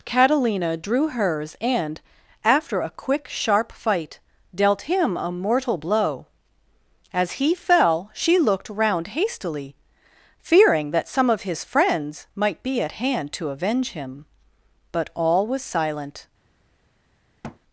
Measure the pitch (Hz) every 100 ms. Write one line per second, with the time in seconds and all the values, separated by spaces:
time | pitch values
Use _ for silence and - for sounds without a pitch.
0 | - 247 262 302 240 196 170 165 196 247
1 | 311 247 196 156 156 - 240 247 156 156
2 | _ _ _ _ 214 277 - 190 143 -
3 | - 285 - - - 208 226 - 226 190
4 | 156 - _ _ _ 175 202 202 - 381
5 | 285 175 170 180 190 247 254 175 156 214
6 | 185 139 147 _ _ _ _ _ _ _
7 | _ 180 180 - 277 359 - 359 185 160
8 | 196 - - 359 254 196 - 202 220 180
9 | 170 254 440 - 180 147 139 - _ _
10 | _ _ _ _ - 339 427 160 147 165
11 | - - 254 214 190 165 - - 349 180
12 | 147 151 - - 147 175 254 262 156 -
13 | 254 240 147 - 160 139 185 247 247 165
14 | 131 139 156 _ _ _ _ _ _ 170
15 | 156 - 165 175 214 262 - 175 156 147
16 | 143 - - _ _ _ _ _ _ _
17 | _ _ _ _ - - _